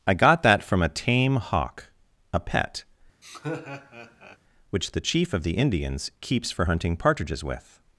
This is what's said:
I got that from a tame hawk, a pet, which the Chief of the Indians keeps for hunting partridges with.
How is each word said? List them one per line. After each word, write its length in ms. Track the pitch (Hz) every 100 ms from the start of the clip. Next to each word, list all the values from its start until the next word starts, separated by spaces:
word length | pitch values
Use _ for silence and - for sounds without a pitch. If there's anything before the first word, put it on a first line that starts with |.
| -
I 80 |
got 260 | 95 135 165
that 220 | 117 101
from 180 | - 95
a 80 | 82
tame 460 | - - 123 131
hawk, 560 | 135 - 87 62 - - _ _ _ _
a 60 | -
pet, 460 | - - - - - _ - _ - - 147 156 139 139 - 117 113 _ - - _ _ _
which 220 | 104 -
the 80 | 98
Chief 340 | - 165 175
of 80 | 95
the 80 | 85
Indians 600 | 87 139 90 69 67 - _
keeps 300 | - 123 -
for 160 | -
hunting 320 | 92 82 87 -
partridges 460 | 147 156 80 80
with. 400 | 71 62 - - _